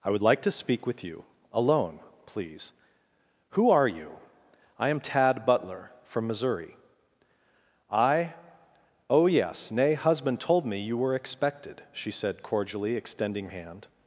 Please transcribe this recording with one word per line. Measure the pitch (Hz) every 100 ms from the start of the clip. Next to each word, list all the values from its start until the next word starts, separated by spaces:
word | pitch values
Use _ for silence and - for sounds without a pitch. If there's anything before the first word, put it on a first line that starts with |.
"I | 98
would | 101
like | 107 139
to | 202
speak | - - 120 123
with | 120
you, | 90 80 - _ _
alone, | 110 123 156 90 78 - _
please." | - 110 85 78 - _ _ _ _ _ _ _ _
"Who | - 233
are | 165 131
you?" | 82 78 - - _ _ _ _ -
"I | 127
am | 151
Tad | - 139 131 123
Butler | 107 123 92 92 90 -
from | _ 117
Missouri. | 113 104 127 95 80 - _ _ _ _ _ _ _ _ _ _ _
I" | 104 127 156 170 - - - _ _ _ _ _
"Oh, | 143 180
yes, | 156 87 - -
nay | 110 143
husband | 151 160 156 135 120
told | - 175
me | 135 101
you | 104 117
were | 131
expected," | 131 - - 143 - 82 - -
she | - 110
said | - 104 90
cordially, | - 107 98 104 107
extending | 117 - - 104 101 95
hand. | 95 82 92 - _